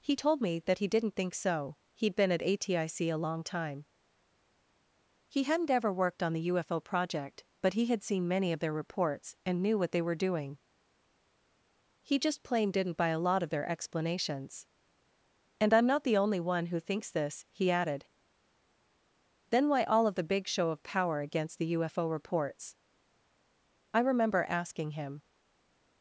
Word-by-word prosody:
He 290 - +2
told 300 +2 +2
me 170 -7 0
that 185 +2 +1
he 205 - 0
didn't 220 -1 +1
think 185 -2 -3
so, 155 -7 -2 0.2
he'd 215 -4 -1
been 195 -3 +4
at 170 - +1
ATIC 175 -3 0
a 155 - -1
long 160 0 -3
time. 150 -5 -5 1.4
He 275 -2 0
hadn't 320 +2 +1
ever 240 -5 +3
worked 185 0 0
on 165 -1 +1
the 165 - -2
U 180 +1 +1
F 170 -1 -4
O 165 - 0
project, 170 -4 -3 0.2
but 190 0 +2
he 230 +2 +2
had 235 -4 0
seen 190 -4 -1
many 180 -1 +1
of 160 - -7
their 160 -2 -1
reports 155 0 -3
and 180 -1 0
knew 215 +2 +3
what 175 -3 -1
they 175 - +2
were 170 0 -1
doing. 155 -6 -2 1.4
He 280 -1 +1
just 305 +1 0
plain 220 -5 +1
didn't 185 -3 0
buy 170 0 +2
a 160 0 0
lot 180 +2 +2
of 170 - -3
their 150 -1 -2
explanations. 165 -4 -4 0.9
"And 215 +1 +5
I'm 230 +2 +8
not 280 +3 +3
the 235 -6 +3
only 200 -1 +3
one 175 0 0
who 170 -1 -3
thinks 200 +6 -4
this," 150 -2 -3
he 185 -2 +1
added. 170 -6 0 1.4
"Then 255 +5 +5
why 280 -3 +4
all 220 +1 +5
of 210 - +1
the 180 -1 -2
big 195 0 0
show 175 -5 +1
of 155 -2 -5
power 175 -6 0
against 155 +2 -4
the 165 - -1
U 165 0 0
F 160 +2 -7
O 170 -2 +1
reports?" 155 -1 -3 1.2
I 225 - +5
remember 225 -7 +3
asking 170 -3 -3
him. 145 -1 -9
180 Hz, 180 wpm, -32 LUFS, 160-205 Hz, 1.4 s, I'm